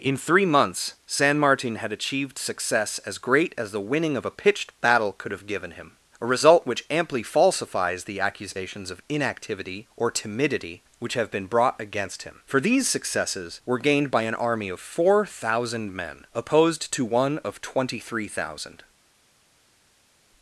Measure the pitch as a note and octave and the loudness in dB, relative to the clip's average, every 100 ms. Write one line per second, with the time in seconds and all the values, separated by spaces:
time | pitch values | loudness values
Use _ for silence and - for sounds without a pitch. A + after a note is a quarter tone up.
0 | C3 C3+ - F3+ F#3+ C#3+ G#2 F2 - - | 0 -2 4 4 6 4 4 0 -8 -10
1 | - - C#3 D3 C#3+ C3 B2+ G#2 G#2+ G#2 | -8 0 2 4 4 4 0 -6 -6 -4
2 | - C3+ C#3 - - - - A#2+ G#2 - | -4 -4 -6 -6 -8 -6 -2 -2 -2 -6
3 | - F#2+ - C3+ F#3+ - G#2+ G#2 G2+ D3 | -8 -8 2 4 4 -2 -6 -4 -2 -2
4 | E3 B2+ G2 - G#3 G3+ - _ A#2 A#2+ | 0 -2 -4 2 2 2 -8 _ 4 4
5 | G#2+ - A2+ G2 G2+ G2 F2+ D#2+ E2 _ | 2 -4 -10 -10 -6 -8 -8 -14 -18 _
6 | _ _ A#2 B2 C#3+ E3+ - A#2 - D#3 | _ _ -2 6 8 8 4 -4 -2 -2
7 | E3 C3 G#2 D3+ F#3 - A2+ G#2 F2+ F2+ | -2 -4 -2 4 4 2 -4 -2 0 -2
8 | - F#2+ G2 - G2 G2 F#2 G#2 F#2 F#2 | -6 -4 -4 -4 -10 -8 -10 -10 -12 -14
9 | _ D3+ B2+ G2+ - G2 F2+ F#2+ - - | _ -2 -2 -4 -8 -8 -8 -12 -14 -4
10 | A#2 - A2 G#2+ D3 G#2+ F2 E2+ _ _ | -2 -2 -6 -2 0 -2 -6 -14 _ _
11 | A#2 B2 G#2+ G#2 F#2+ A#2 B2+ - G#2+ G2+ | -6 -4 -2 -4 0 2 2 0 -8 -6
12 | F#2+ - D#2+ - - C3+ E3 C4 B3 C3+ | -6 -8 -14 -18 -2 0 2 2 2 -2
13 | - A2 F2+ G2 E2+ - - B2 C#3+ C#3+ | -2 -2 -2 -4 -8 -10 -4 0 2 2
14 | C#3+ A#2+ A2+ A2+ A#2 A2+ G2+ F2+ - - | 2 0 0 -2 -2 -2 -4 -8 -8 2
15 | F3 G#3 G3+ - A2+ A#2 A#2+ A2+ G#2+ F#2 | 4 4 2 -4 -2 0 -2 -4 -6 -8
16 | E2 C#2 - - - D#3 E3 D#3 - - | -10 -12 -8 -8 4 6 6 2 -6 -2
17 | A#2 A#2 C3+ D3+ G#2 - - C3+ B2+ A#2 | 2 2 2 -2 -6 -8 -4 -2 -2 -4
18 | - A2+ G2+ - D#2+ D2+ - D2+ _ _ | -6 -6 -6 -6 -6 -8 -12 -14 _ _
19 | _ _ _ _ _ _ _ _ _ _ | _ _ _ _ _ _ _ _ _ _
20 | _ _ _ _ | _ _ _ _